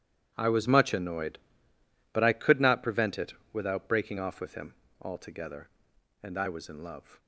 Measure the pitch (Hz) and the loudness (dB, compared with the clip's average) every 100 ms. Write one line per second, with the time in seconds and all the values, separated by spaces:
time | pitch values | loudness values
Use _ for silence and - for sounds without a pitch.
0 | _ _ _ - 113 113 107 135 127 98 | _ _ _ -2 2 2 6 6 6 0
1 | 90 82 78 - _ _ _ _ _ _ | -2 -4 -6 -8 _ _ _ _ _ _
2 | _ 110 113 113 - 135 135 127 117 107 | _ 2 2 4 4 6 6 4 0 0
3 | 107 95 85 - _ 110 98 95 - 110 | 0 -2 -8 -10 _ -6 -4 -4 0 -2
4 | - 98 92 - 90 - 78 - _ _ | 0 -6 -6 -6 -10 -10 -14 -18 _ _
5 | 95 90 - - 80 73 - _ _ _ | -10 -10 -12 -12 -10 -12 -16 _ _ _
6 | _ _ 104 92 95 82 80 76 85 73 | _ _ -10 -4 -4 -6 -12 -12 -12 -14
7 | - - | -18 -20